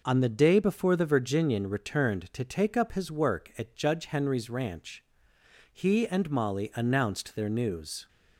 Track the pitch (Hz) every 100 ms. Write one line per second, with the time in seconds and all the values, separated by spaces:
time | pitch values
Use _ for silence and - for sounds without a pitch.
0 | - 127 127 107 151 196 202 - 185 175
1 | 160 143 123 151 160 104 98 101 - 151
2 | 127 98 90 - 127 - 214 240 226 190
3 | 175 151 147 87 - - 113 - 147 165
4 | - 151 143 131 107 120 123 82 - -
5 | _ _ _ _ _ - _ - 185 214
6 | 226 185 160 135 107 98 104 - 117 135
7 | 117 95 - - 107 113 120 85 78 -
8 | - _ _